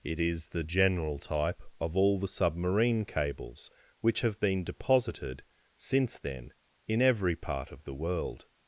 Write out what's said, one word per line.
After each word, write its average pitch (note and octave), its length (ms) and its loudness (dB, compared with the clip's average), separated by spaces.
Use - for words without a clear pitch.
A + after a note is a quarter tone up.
It D#2 160 -4
is E2+ 300 0
the E2+ 140 -2
general E2+ 580 2
type D2+ 440 -2
of E2 160 -2
all G2 220 4
the F#2+ 100 -2
submarine G2 760 2
cables C2+ 680 -4
which A2+ 200 2
have A2 180 0
been F#2+ 240 2
deposited F2 800 0
since - 420 0
then B1+ 340 -6
in A2 160 2
every G2 340 2
part C2+ 360 -4
of - 120 -14
the C2+ 100 -6
world. D2 540 -2